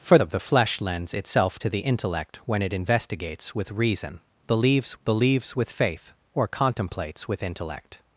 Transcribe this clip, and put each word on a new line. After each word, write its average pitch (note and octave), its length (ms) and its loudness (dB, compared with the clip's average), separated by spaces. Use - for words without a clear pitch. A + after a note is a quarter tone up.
For - 180 8
of F2 100 2
the F#2+ 100 -2
flesh - 400 2
lends F2 360 -4
itself G2 440 2
to A2+ 100 -2
the G2 100 -2
intellect F#2+ 640 -2
when G#2+ 160 0
it F#2+ 120 -2
investigates F2+ 800 -2
with G2+ 160 -4
reason, G#2 480 -2
believes B2+ 580 2
believes B2 520 2
with A#2+ 160 -2
faith, - 420 -4
or B2+ 120 2
contemplates G2 800 -4
with - 160 -4
intellect. E2+ 600 -8